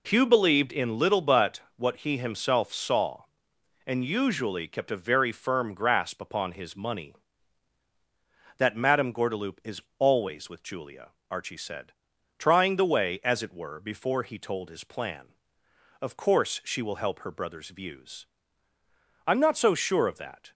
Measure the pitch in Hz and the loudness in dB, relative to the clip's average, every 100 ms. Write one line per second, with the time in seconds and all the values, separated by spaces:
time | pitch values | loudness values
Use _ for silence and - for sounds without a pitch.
0 | - 220 254 226 185 143 139 147 123 113 | 2 2 6 6 8 4 2 -2 -2 2
1 | 175 196 143 127 101 - _ _ 123 - | 2 2 4 4 4 -2 _ _ -4 -2
2 | 151 135 120 107 - 123 101 - - 120 | -6 -4 -4 -4 0 0 0 -6 -2 0
3 | 85 64 _ _ _ _ _ _ - 127 | 0 -6 _ _ _ _ _ _ -6 -4
4 | 127 208 269 147 117 90 80 - - 101 | -2 -2 0 0 -2 -4 -6 -8 -6 -8
5 | 87 127 123 110 - 127 117 90 117 110 | 0 2 2 -2 -2 -2 -2 -2 2 2
6 | 85 - 92 107 92 85 85 101 110 101 | 0 -10 -6 -4 -4 -6 -14 -8 -6 -6
7 | 71 _ _ _ _ _ _ _ _ _ | -10 _ _ _ _ _ _ _ _ _
8 | _ _ _ _ - - 127 110 131 143 | _ _ _ _ -20 -2 0 2 2 4
9 | 127 110 117 107 101 - 113 95 _ _ | 2 -2 -2 0 -6 -8 -14 -14 _ _
10 | 135 131 95 73 - 85 - 90 73 65 | 4 4 0 -8 -14 -14 -12 -12 -12 -16
11 | - _ _ 92 - 82 - 76 65 _ | -20 _ _ -10 -8 -14 -10 -12 -12 _
12 | _ _ _ _ 156 175 190 190 190 135 | _ _ _ _ 4 4 4 2 2 4
13 | 92 92 123 120 110 87 78 76 107 107 | 2 0 -2 -2 -4 -10 -12 -10 -10 -6
14 | 131 131 117 101 - 98 87 80 - - | -4 -4 -4 -12 -6 -8 -8 -16 -12 -8
15 | 113 73 65 _ _ _ _ _ _ _ | -6 -8 -16 _ _ _ _ _ _ _
16 | 131 - - 185 110 - - - 110 98 | -10 -2 4 4 2 -4 -6 -4 -4 -2
17 | 104 92 98 82 87 82 - 95 92 67 | -2 -2 -10 -8 -8 -8 -16 -12 -12 -12
18 | 64 - - _ _ _ _ _ _ _ | -16 -18 -20 _ _ _ _ _ _ _
19 | _ _ - 220 311 - 226 165 - 185 | _ _ 0 2 2 4 2 2 0 2
20 | 107 - 67 - - | 2 -2 -16 -16 -20